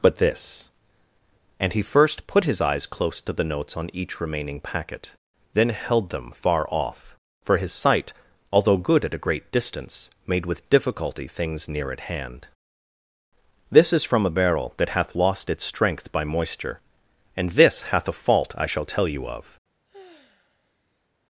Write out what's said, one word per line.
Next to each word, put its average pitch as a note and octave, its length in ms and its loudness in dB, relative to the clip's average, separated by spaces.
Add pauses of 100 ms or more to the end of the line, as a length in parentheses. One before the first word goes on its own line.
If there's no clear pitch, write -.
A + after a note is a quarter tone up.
But F#2 160 4
this" - 540 -2 (880)
and F#2+ 140 0
he G#2+ 100 0
first - 420 4
put G3 200 2
his A2+ 140 0
eyes D2 280 0
close - 340 -4
to G2 120 -6
the - 100 -2
notes D2 340 -4
on E2 160 -6
each F2+ 260 -8
remaining D2 400 -4
packet, - 540 -8 (400)
then A#2 160 4
held A2+ 400 0
them B1 240 -8
far E2 380 0
off, - 440 -6 (300)
for G2 120 4
his F2 140 -4
sight, - 420 0 (380)
although G2+ 260 6
good C#3+ 280 2
at D#2 80 -4
a D#2+ 60 -8
great - 320 -4
distance, - 580 -4 (160)
made F2+ 220 -2
with E2+ 240 -6
difficulty E2 560 0
things D#2+ 420 -6
near D2 220 -4
at C2 100 -10
hand, C2+ 460 -10 (1200)
"this - 240 8
is D#3+ 100 2
from G#2+ 220 2
a F2+ 60 0
barrel E2 460 0
that F2 120 0
hath - 260 -2
lost F2+ 360 0
its D#2+ 120 -4
strength - 520 -2
by D#2 100 -2
moisture; D2+ 580 -4 (540)
and F2+ 140 -2
this B2+ 420 4
hath - 160 0
a F2+ 60 -2
fault - 440 0
I D#2 100 -2
shall - 180 -4
tell F#2 240 -2
you C#2 180 -6
of." A#1 320 -14 (1800)